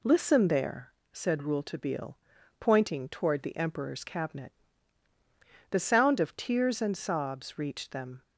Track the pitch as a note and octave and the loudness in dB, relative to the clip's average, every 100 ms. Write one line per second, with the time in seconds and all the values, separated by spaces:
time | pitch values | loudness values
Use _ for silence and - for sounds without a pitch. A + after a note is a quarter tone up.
0 | A3 E4+ - C#4 F#3 C#3+ C3+ - B2 _ | 4 4 6 4 6 2 0 -6 -14 _
1 | _ - - D#3 C#3+ D3 - D3 C#3+ B2+ | _ -4 -2 0 0 -2 -4 -6 -4 -6
2 | - - _ _ _ _ - G#3+ G#3+ D3 | -8 -14 _ _ _ _ 4 4 4 -4
3 | C3 - E3+ D3 D#3 - E3 D#3+ C#3 C3 | -8 -2 0 0 -2 -4 -4 -4 -8 -8
4 | - F3 D#3+ C#3 C3 _ _ _ _ _ | -8 -6 -6 -8 -14 _ _ _ _ _
5 | _ _ _ _ _ - _ F#3+ - A#3 | _ _ _ _ _ -20 _ -2 2 4
6 | C#4 C#4 D#3+ - - A#3+ B3+ A#3 G#3+ F#3+ | 4 4 0 -4 -2 0 0 0 -2 -2
7 | - E3 C#3 C3+ - - D3 - - C3+ | -2 -2 -2 -6 -12 -6 -6 -6 -10 -10
8 | B2+ B2+ _ | -10 -14 _